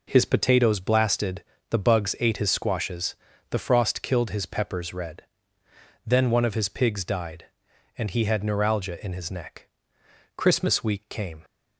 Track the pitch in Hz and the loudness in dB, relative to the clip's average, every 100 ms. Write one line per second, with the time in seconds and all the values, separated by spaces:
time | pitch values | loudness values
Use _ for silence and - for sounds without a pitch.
0 | - 127 101 113 - 127 117 104 92 110 | 4 4 4 0 2 4 4 0 2 2
1 | 110 - 98 92 _ _ _ 110 107 113 | 2 0 -4 -4 _ _ _ 0 4 2
2 | 101 - 120 107 104 - 110 90 - 87 | 2 -2 -2 0 -2 -2 -2 -2 -4 -8
3 | - - _ _ _ 117 - 123 117 - | -8 -10 _ _ _ -6 2 2 2 -4
4 | - 123 117 101 - - 104 90 85 92 | 0 0 0 -4 -4 -4 -4 -4 -6 -8
5 | 85 80 _ _ _ _ _ _ - _ | -8 -10 _ _ _ _ _ _ -20 _
6 | - 123 127 117 120 110 101 - 120 101 | 0 2 4 2 2 0 -4 0 0 0
7 | 95 95 85 82 - _ _ _ _ - | -4 -4 -4 -10 -18 _ _ _ _ -6
8 | 107 120 107 107 104 104 107 110 92 87 | -2 0 2 0 0 2 2 0 -2 -6
9 | 101 92 85 92 76 - _ _ _ _ | -6 -6 -6 -8 -10 -18 _ _ _ _
10 | _ _ _ - 185 - 180 - 110 104 | _ _ _ 0 2 2 0 0 0 -2
11 | _ - 95 80 - _ _ | _ -6 -6 -8 -18 _ _